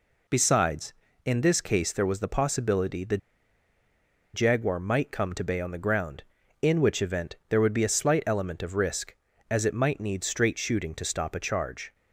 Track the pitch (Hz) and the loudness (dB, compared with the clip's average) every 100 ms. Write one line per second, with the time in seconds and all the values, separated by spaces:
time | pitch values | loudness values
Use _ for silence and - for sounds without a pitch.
0 | _ _ _ 127 - 127 85 76 - _ | _ _ _ 0 4 4 4 0 -10 _
1 | _ _ - 123 165 175 - 101 82 - | _ _ -2 2 2 2 2 2 2 0
2 | 98 98 101 - 139 - 117 98 92 90 | 0 0 -2 0 0 0 0 0 0 -4
3 | 98 104 _ _ _ _ _ _ _ _ | -2 -4 _ _ _ _ _ _ _ _
4 | _ _ _ - 113 120 113 90 95 123 | _ _ _ 0 2 4 0 -2 0 0
5 | - - 95 90 92 90 90 87 104 107 | -2 -4 -4 -2 -4 -2 -4 -4 0 0
6 | 82 69 - _ _ _ 151 165 127 - | -2 -12 -20 _ _ _ 2 4 4 2
7 | 92 90 82 - _ 110 110 110 107 - | -2 -2 -4 -12 _ 2 4 2 0 2
8 | 147 156 - 104 92 82 87 98 92 - | 2 0 0 -2 -2 -6 -4 0 0 -2
9 | - _ _ _ _ 113 110 113 135 - | -10 _ _ _ _ 0 0 0 0 0
10 | 107 95 - - 117 - - 110 82 80 | -4 -4 -6 0 0 0 -2 -2 -2 -6
11 | 87 - 80 87 - 98 69 64 - _ | -6 -4 -4 -6 -4 -4 -4 -8 -16 _
12 | _ | _